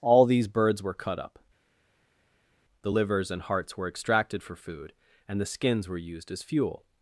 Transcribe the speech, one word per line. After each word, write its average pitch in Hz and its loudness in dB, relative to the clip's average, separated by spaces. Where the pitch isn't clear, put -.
All 123 8
these 120 2
birds 107 0
were 95 -6
cut 90 -6
up, - -14
the 101 -2
livers 101 2
and 87 -6
hearts 95 -4
were 92 -6
extracted 107 -2
for - -12
food, 78 -14
and 101 -4
the 101 0
skins 113 -2
were 90 -8
used 85 -12
as 92 -8
fuel. 135 -4